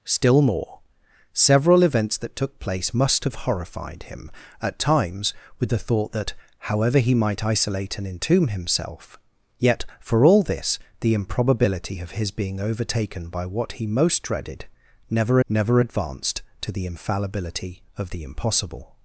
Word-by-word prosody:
Still 130 +2 +5
more, 130 -8 -1 0.5
several 165 +6 +7
events 115 -11 +2
that 115 - -10
took 135 +1 -5
place 95 -3 -3
must 135 +3 +3
have 135 -5 -5
horrified 95 -9 -5
him, - - -15 0.3
at - - -4
times, 105 - +1 0.3
with - - -1
the 120 - +1
thought 110 +1 -2
that, 105 -3 -5 0.3
however 115 +6 +2
he 130 0 +3
might 105 -4 0
isolate 105 -3 0
and 100 -1 -7
entomb 160 - +2
himself, 90 -6 -3 0.4
yet - - +2
for 115 +4 +3
all 200 +6 +9
this, 175 - -2 0.2
the 115 -1 +2
improbability 100 -3 0
of 85 -1 -10
his 105 0 -3
being 95 -2 -5
overtaken 105 -4 -3
by 90 0 -6
what 110 +6 -5
he 110 - -6
most 140 +11 +2
dreaded - - -6 0.4
never 115 +3 +3
never 110 +3 +3
advanced 100 - -2 0.2
to - - -5
the 95 -2 -6
infallibility 95 -1 -6
of 100 -3 -7
the 85 -3 -9
impossible. 65 - -3
110 Hz, 150 wpm, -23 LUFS, 95-125 Hz, 0.5 s, all